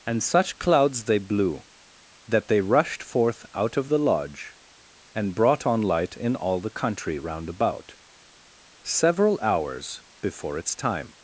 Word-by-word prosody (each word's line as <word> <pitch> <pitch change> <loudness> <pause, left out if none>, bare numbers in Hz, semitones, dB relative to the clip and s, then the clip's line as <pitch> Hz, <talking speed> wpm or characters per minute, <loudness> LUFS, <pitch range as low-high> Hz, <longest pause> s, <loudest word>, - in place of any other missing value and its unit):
And 115 -2 -1
such 175 +10 +2
clouds 140 -8 +3
they 110 -2 +3
blew, 100 0 -1 0.6
that - - +1
they 105 - +4
rushed 95 - +2
forth 115 -1 0
out 115 - -2
of 140 0 -1
the 150 0 +2
lodge 70 - -1 0.6
and 100 -4 -3
brought 120 +6 +3
on 115 -2 +2
light 90 -3 0
in 120 +2 -2
all 95 0 -2
the - - -6
country - - -4
round 80 0 -8
about, 85 - -3 0.9
several 195 +5 +3
hours - - -2 0.2
before - - -5
its - - -2
time. - - -4
110 Hz, 150 wpm, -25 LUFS, 95-140 Hz, 0.9 s, they